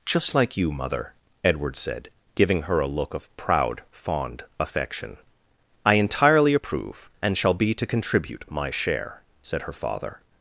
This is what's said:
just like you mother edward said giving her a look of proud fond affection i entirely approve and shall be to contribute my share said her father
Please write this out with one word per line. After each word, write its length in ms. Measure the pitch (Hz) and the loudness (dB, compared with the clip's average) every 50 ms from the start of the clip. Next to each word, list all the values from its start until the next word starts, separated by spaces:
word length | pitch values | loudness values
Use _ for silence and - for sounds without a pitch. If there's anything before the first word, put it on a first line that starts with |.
| _ | _
just 300 | - - 175 - - - | 0 0 0 0 2 2
like 240 | 143 127 - - | 2 2 2 0
you 140 | 101 90 80 | -2 0 0
mother 420 | 73 67 65 64 - 62 57 - _ _ _ _ _ _ - | 0 -4 -4 -4 -4 -4 -6 -10 _ _ _ _ _ _ 2
edward 320 | 92 82 73 73 69 65 | 2 2 2 -2 -4 -2
said 340 | - - - 60 60 - - _ _ _ _ _ | -2 -4 -4 -4 -8 -12 -16 _ _ _ _ _
giving 300 | - 98 90 95 82 76 | 2 4 4 4 0 0
her 160 | 85 90 80 | 0 0 0
a 80 | 71 | 0
look 260 | 71 71 73 71 - - | 0 -2 -4 -4 -4 -6
of 160 | 78 - - _ | -10 -10 -12 _
proud 460 | - - - 87 76 65 58 60 - - _ | -10 0 2 2 2 2 0 -2 -8 -14 _
fond 540 | - - - - 80 73 67 62 60 67 - _ _ - | -20 -10 -4 -4 -2 -2 -4 -6 -8 -14 -18 _ _ -6
affection 580 | - - - 78 69 - - - - 55 50 - _ _ _ _ _ _ _ _ _ _ _ _ _ | -6 -4 -2 -4 -4 -4 -8 -10 -10 -12 -14 -18 _ _ _ _ _ _ _ _ _ _ _ _ _
i 80 | 104 107 | 4 4
entirely 640 | 107 104 101 - - 143 147 156 156 147 147 | 4 4 2 2 4 6 6 6 6 6 4
approve 580 | 143 143 - - - 67 50 52 - - - - _ _ - | 4 2 0 -2 -6 -6 -6 -8 -12 -14 -20 -20 _ _ -2
and 120 | 101 98 | -2 0
shall 200 | - - 95 87 | 2 2 2 4
be 180 | 90 110 107 110 | 4 2 0 2
to 140 | - 120 | -2 -2
contribute 580 | - - 117 - - - 98 76 - 58 - - | -2 -2 -2 0 2 0 0 0 -2 -12 -14 -12
my 220 | - 76 73 69 69 | -8 -6 -6 -6 -4
share 540 | 69 - - 82 78 57 50 - - - _ _ _ _ | -6 -4 -2 -2 -2 -2 -4 -10 -14 -18 _ _ _ _
said 220 | - - - - - | -8 -6 -6 -6 -6
her 100 | - - | -8 -10
father 480 | - - 55 52 50 - 50 50 - _ _ _ _ | -6 -6 -6 -4 -6 -8 -10 -12 -14 _ _ _ _